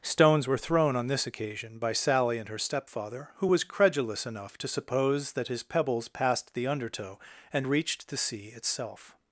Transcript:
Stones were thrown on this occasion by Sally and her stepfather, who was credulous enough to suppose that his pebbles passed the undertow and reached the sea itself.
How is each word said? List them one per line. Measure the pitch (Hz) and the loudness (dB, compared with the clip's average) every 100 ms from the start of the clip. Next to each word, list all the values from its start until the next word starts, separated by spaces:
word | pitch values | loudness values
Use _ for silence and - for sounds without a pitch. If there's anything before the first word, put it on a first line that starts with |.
Stones | - - 156 156 127 | -4 6 8 8 2
were | 131 | -2
thrown | - 165 156 | 2 2 4
on | 127 120 | 2 0
this | 139 131 | -2 -4
occasion | - 107 104 113 113 | -6 -8 -8 -12 -6
by | 113 | -2
Sally | 110 - 131 120 117 | 0 2 2 2 0
and | 104 | -4
her | 107 | -6
stepfather, | - 143 - 117 104 123 147 | -4 -4 -6 -8 -8 -10 -14
who | - 190 | -4 2
was | 175 | 2
credulous | - - 196 143 117 104 120 | 0 4 4 4 -2 -4 -6
enough | 110 101 - | -8 -12 -8
to | 139 | -6
suppose | - - 131 135 143 139 | -6 -2 2 2 2 -2
that | - 120 | -6 -4
his | 120 | -6
pebbles | - 165 139 117 117 | -2 0 0 -2 -4
passed | - 131 120 - | 0 2 2 -2
the | 123 123 | -4 -2
undertow | 143 117 - 98 98 - - - | -2 -4 -8 -10 -14 -20 -20 -4
and | 147 131 | -2 2
reached | 147 165 - - | 0 0 -6 -6
the | 139 | -6
sea | - 110 104 | -6 -6 -12
itself. | 113 - - 113 101 - - _ | -8 -6 -4 -6 -10 -20 -20 _